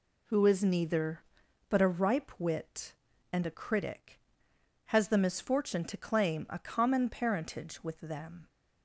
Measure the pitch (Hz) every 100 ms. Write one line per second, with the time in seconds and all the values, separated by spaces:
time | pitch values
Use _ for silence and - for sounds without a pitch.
0 | _ _ _ 208 202 185 196 175 165 165
1 | 160 160 _ _ _ _ _ 202 190 175
2 | 190 277 - - 170 156 - - - _
3 | _ _ _ 180 170 - - 208 135 -
4 | - - _ _ _ _ _ _ - 220
5 | 202 208 185 - - 247 - 175 170 -
6 | - 220 190 156 - - - - 240 262
7 | 247 - 240 190 156 - 160 - 165 -
8 | 156 147 160 175 147 _ _ _